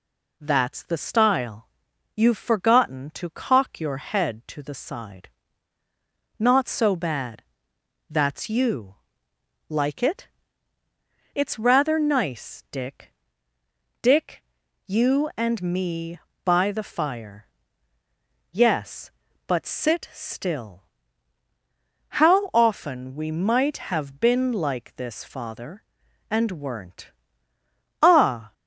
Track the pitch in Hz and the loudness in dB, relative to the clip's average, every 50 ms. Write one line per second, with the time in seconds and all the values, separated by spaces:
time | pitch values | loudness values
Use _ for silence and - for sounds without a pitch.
0 | _ _ _ _ _ _ _ _ 147 143 143 135 123 127 - - - _ 170 151 | _ _ _ _ _ _ _ _ -2 0 2 2 2 0 -4 -12 -6 _ -6 -6
1 | - - - 226 220 214 190 139 123 117 104 110 _ _ _ _ _ _ _ _ | -6 -2 2 4 4 4 4 0 -2 -6 -8 -14 _ _ _ _ _ _ _ _
2 | _ _ _ - 220 240 226 - - - 233 190 - 226 233 254 233 - 127 131 | _ _ _ 2 4 4 4 2 0 -2 -2 2 4 4 4 4 4 2 -6 -10
3 | 131 151 _ - - 170 _ - - - 254 262 262 - - - 160 147 135 135 | -10 -10 _ -8 -8 -8 _ -12 0 2 4 4 4 0 -6 -6 -4 -4 -4 -6
4 | - - - 202 175 131 107 113 _ - - 151 135 - 139 - - - 143 120 | -8 -4 -2 0 0 0 -4 -8 _ -14 -14 -12 -10 -10 -12 -12 -10 -10 -10 -10
5 | 113 101 98 92 - _ _ _ _ _ _ _ _ _ _ _ _ _ _ _ | -10 -12 -14 -18 -20 _ _ _ _ _ _ _ _ _ _ _ _ _ _ _
6 | _ _ _ _ _ _ _ _ 214 247 254 269 254 - - - 233 208 190 170 | _ _ _ _ _ _ _ _ 2 4 4 4 2 -2 -2 0 2 2 2 0
7 | 175 165 156 143 131 120 110 - _ _ _ _ _ _ _ _ _ _ _ _ | -2 -2 -2 -2 -4 -6 -10 -14 _ _ _ _ _ _ _ _ _ _ _ _
8 | _ _ 151 156 147 143 - - - - 214 240 262 247 180 120 101 92 98 _ | _ _ 0 2 2 2 0 -4 -8 -4 0 0 2 0 0 -2 -6 -12 -20 _
9 | _ _ _ _ _ _ _ _ _ _ _ _ _ _ 151 151 143 147 - - | _ _ _ _ _ _ _ _ _ _ _ _ _ _ -2 0 0 0 -2 0
10 | 240 277 403 - - _ _ _ _ _ _ _ _ _ _ _ _ _ _ _ | 0 -2 -2 -2 -14 _ _ _ _ _ _ _ _ _ _ _ _ _ _ _
11 | _ _ _ _ _ _ _ - 285 - - - 214 240 254 269 285 311 311 320 | _ _ _ _ _ _ _ -4 -4 -4 -4 -2 2 4 4 4 4 2 0 2
12 | 302 294 294 262 196 143 120 - - - - - _ _ - 139 127 135 _ _ | 2 2 2 0 0 -2 -6 -10 -14 -18 -20 -20 _ _ -8 -6 -6 -6 _ _
13 | - _ _ _ _ _ _ _ _ _ _ _ _ _ _ _ _ _ _ _ | -20 _ _ _ _ _ _ _ _ _ _ _ _ _ _ _ _ _ _ _
14 | - - 277 311 _ - - - _ _ _ _ _ _ _ _ _ - 190 220 | 4 4 4 4 _ -4 -20 -20 _ _ _ _ _ _ _ _ _ -2 0 2
15 | 240 254 269 285 302 - - - 233 233 233 190 175 175 175 185 185 175 165 165 | 2 4 2 2 0 -2 -2 -4 -2 -2 -2 -2 -2 -2 -2 -2 -2 -2 -4 -4
16 | 165 165 175 - _ _ _ _ _ 185 175 175 190 208 196 214 208 - - - | -6 -8 -10 -12 _ _ _ _ _ 2 4 4 2 0 -2 -4 -8 -6 -4 -4
17 | 156 143 127 117 110 104 101 104 - _ _ _ _ _ _ _ _ _ _ _ | -4 -2 -4 -8 -10 -12 -16 -18 -20 _ _ _ _ _ _ _ _ _ _ _
18 | _ _ _ _ _ _ _ _ _ _ - 185 240 233 175 110 101 - - - | _ _ _ _ _ _ _ _ _ _ 2 2 4 4 4 0 -4 -10 -16 -18
19 | - - _ _ _ _ _ _ _ - 180 165 _ - - - - 302 330 339 | -18 -20 _ _ _ _ _ _ _ -2 -2 -2 _ -6 -10 -4 0 0 0 0
20 | - - - - - - - - - 185 160 131 113 104 87 90 _ _ _ _ | -4 -14 -18 -16 -14 -14 -12 -6 -4 -4 -4 -4 -6 -12 -16 -20 _ _ _ _
21 | _ _ _ _ _ _ _ _ _ _ _ _ _ _ _ _ _ _ _ _ | _ _ _ _ _ _ _ _ _ _ _ _ _ _ _ _ _ _ _ _
22 | _ _ - - 302 330 370 392 403 - - 233 233 226 208 - - 147 131 123 | _ _ 0 2 4 4 4 4 2 0 2 4 4 4 2 -2 -8 -8 -8 -6
23 | 127 131 131 147 156 156 156 160 185 208 233 254 269 294 - - - - 185 156 | -8 -10 -8 -6 -4 -4 -2 -2 0 2 2 2 2 0 -4 -6 -8 -4 -4 -4
24 | 143 139 135 - - 240 247 254 254 254 240 202 160 143 135 123 _ - _ - | -4 -6 -6 0 2 2 2 2 0 -2 -2 0 -2 -2 -2 -4 _ -12 _ -8
25 | 127 120 - - - - - 135 120 113 110 - 117 135 185 220 _ _ _ _ | -8 -8 -8 -12 -16 -10 -8 -8 -6 -6 -8 -10 -12 -12 -14 -16 _ _ _ _
26 | _ _ _ _ _ _ 208 226 233 214 190 151 139 139 123 110 92 87 _ - | _ _ _ _ _ _ 0 0 0 -2 -4 -6 -6 -6 -6 -6 -8 -12 _ -20
27 | - - _ _ _ _ _ _ _ _ _ _ _ _ _ _ _ _ _ _ | -20 -20 _ _ _ _ _ _ _ _ _ _ _ _ _ _ _ _ _ _
28 | - 359 349 302 208 139 123 113 107 107 _ _ _ | 6 8 8 8 6 4 2 -4 -10 -16 _ _ _